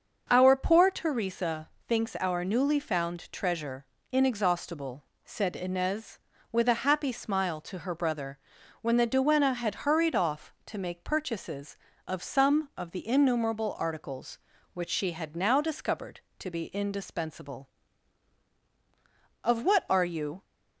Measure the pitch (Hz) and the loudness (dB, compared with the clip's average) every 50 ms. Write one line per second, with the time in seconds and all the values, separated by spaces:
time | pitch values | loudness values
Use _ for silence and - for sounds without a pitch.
0 | _ _ _ _ _ - 254 254 254 262 269 262 - - 330 339 370 381 381 - | _ _ _ _ _ 2 4 8 8 8 6 6 4 4 6 6 6 6 2 0
1 | - 320 277 240 202 190 - - 190 165 160 156 156 - _ _ _ - 233 220 | -4 -2 0 0 -2 -2 -2 -2 -2 -2 -2 -4 -8 -14 _ _ _ -2 0 0
2 | 226 226 - - - 185 180 175 175 185 208 247 277 285 302 285 - - 185 175 | 0 -2 -2 -2 -2 0 0 0 0 0 2 2 2 4 2 0 0 0 -2 0
3 | 170 170 175 170 - - - - - 180 175 165 156 143 131 135 - _ _ _ | 0 -2 -4 -8 -10 -14 -10 -4 -2 -2 -2 -2 -4 -6 -8 -8 -12 _ _ _
4 | _ _ - 262 262 269 220 196 208 180 175 165 - - - 143 139 135 123 139 | _ _ 0 2 2 2 2 2 2 2 2 0 -2 -10 -8 -8 -6 -8 -8 -10
5 | _ _ _ _ _ - - - 208 180 - - - 185 185 185 180 185 196 220 | _ _ _ _ _ -20 -4 -2 -2 -2 -2 -4 -6 -4 -2 0 0 0 -2 -4
6 | 220 - - _ _ _ _ _ _ _ - 233 226 240 233 220 - 277 294 294 | -8 -14 -20 _ _ _ _ _ _ _ -2 0 2 2 0 2 2 0 2 2
7 | - 269 226 - - - 202 190 190 180 160 151 _ - - 170 147 190 170 - | 0 -4 -4 -4 -6 -2 -2 0 0 0 -2 -6 _ -10 -10 -8 -4 -6 -4 -2
8 | 175 160 156 151 139 135 139 _ _ _ - - - - - _ - 226 233 240 | -2 -2 -2 -2 -6 -8 -8 _ _ _ -20 -20 -20 -20 -20 _ 0 2 4 4
9 | 240 226 262 262 262 294 302 294 285 269 254 233 240 220 190 - - 285 302 320 | 4 4 2 2 4 4 4 4 4 2 0 0 -2 -4 -4 -2 0 2 2 4
10 | 330 330 269 220 180 156 147 - - - _ _ _ - - 196 185 175 175 _ | 2 2 2 2 0 0 -2 -4 -10 -20 _ _ _ -10 -6 -4 -4 -4 -6 _
11 | _ - 302 311 302 - 233 185 - - 147 139 143 - - _ _ _ _ _ | _ -2 -2 -2 0 -4 -6 -6 -6 -8 -8 -8 -8 -14 -18 _ _ _ _ _
12 | _ - 190 180 - - - 269 269 285 285 302 311 - _ - 180 165 - 185 | _ -6 -6 -6 -6 -2 2 2 4 4 4 2 0 -4 _ -10 -10 -6 -6 -8
13 | - - 247 285 294 262 247 233 226 226 226 208 220 208 - - 165 165 156 151 | -4 0 2 4 4 4 2 2 0 -2 -2 -2 -4 -4 -4 -2 -4 -4 -4 -6
14 | - 151 135 131 - - - _ _ _ _ _ _ _ _ 180 175 - - - | -8 -8 -8 -8 -10 -14 -18 _ _ _ _ _ _ _ _ -8 -6 -4 -4 -2
15 | 208 180 165 160 170 151 151 165 185 208 254 285 285 220 196 - - - 165 - | -2 -4 -4 -4 -8 -6 -4 -2 0 2 2 2 0 -2 -6 -4 -2 -4 -4 -2
16 | 120 107 - - _ _ _ _ - 190 165 170 165 - - 202 202 202 196 202 | -4 -14 -14 -18 _ _ _ _ -10 -8 -6 -6 -6 -4 -4 -4 -4 -2 -4 -6
17 | 190 - _ 175 160 160 - - 143 139 131 127 139 _ _ _ _ _ _ _ | -8 -6 _ -6 -6 -6 -8 -12 -12 -12 -12 -12 -14 _ _ _ _ _ _ _
18 | _ _ _ _ _ _ _ _ _ _ _ _ _ _ _ _ _ _ _ _ | _ _ _ _ _ _ _ _ _ _ _ _ _ _ _ _ _ _ _ _
19 | _ _ _ _ _ _ _ _ - 226 240 226 240 339 415 381 - - 190 190 | _ _ _ _ _ _ _ _ 0 0 0 2 2 2 2 2 2 2 2 2
20 | 180 175 170 160 151 147 156 190 _ _ _ _ _ _ _ _ | 2 0 -2 -4 -4 -4 -6 -10 _ _ _ _ _ _ _ _